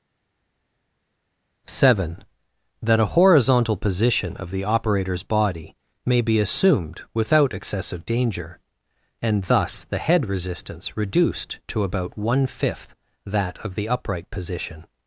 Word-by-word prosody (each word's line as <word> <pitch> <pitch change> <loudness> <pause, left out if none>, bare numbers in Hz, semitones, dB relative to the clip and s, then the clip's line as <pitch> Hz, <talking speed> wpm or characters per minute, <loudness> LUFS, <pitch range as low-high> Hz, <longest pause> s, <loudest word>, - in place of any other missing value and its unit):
Seven, 95 - +4 0.6
That 110 0 +3
a 110 +8 0
horizontal 130 - +5
position 100 -1 0
of 95 -2 -9
the 95 0 -3
operator's 100 -4 -1
body 100 -6 -2 0.3
may 125 -1 +3
be 110 -2 +1
assumed 105 - +2
without 130 +3 +3
excessive 95 -3 -1
danger, 105 -9 -3 0.6
and 105 -4 0
thus - - +2
the - - -5
head 155 - +1
resistance 90 -2 -3
reduced 105 -2 0
to 105 - -1
about 95 +1 -4
one 120 +6 +1
fifth - - -5 0.3
that 100 -1 -3
of 95 -4 -7
the 105 +1 -3
upright 95 -8 -3
position. 90 -4 -6
105 Hz, 120 wpm, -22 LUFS, 90-115 Hz, 0.6 s, horizontal